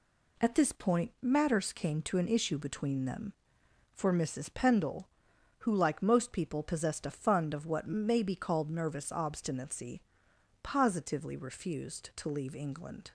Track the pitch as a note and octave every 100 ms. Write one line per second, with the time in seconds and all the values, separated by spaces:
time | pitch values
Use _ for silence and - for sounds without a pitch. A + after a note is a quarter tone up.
0 | _ _ _ _ A#3 A#3+ C#4+ - - E3+
1 | - _ A#3+ C#4+ D4+ G#3+ - - E3 D3+
2 | - F3+ F3 A3+ - D3 D3 - C#3+ C3+
3 | C3 - G3+ - _ _ _ _ _ -
4 | F#3+ F3 D#3+ - D3 - B3+ A3 D3+ -
5 | - _ _ _ _ _ - G#3 E3 -
6 | G3 A#3+ - - D#3+ D3+ D3+ E3 D#3+ -
7 | C#3 - - F#3+ D#3+ D3 D#3+ D#3 - G#3+
8 | G#3+ A#3+ G3 F#3 - D#3+ D3+ E3 D#3+ C#3
9 | - - D#3 D3+ - C3 C3 - A#2+ -
10 | _ _ _ _ _ _ - C#4+ B3+ E3+
11 | - D3 C#3 C#3 C3 - F#3 C#3+ C3+ -
12 | - - D#3 D3 C3+ D3+ C#3+ D3+ C3+ -
13 | -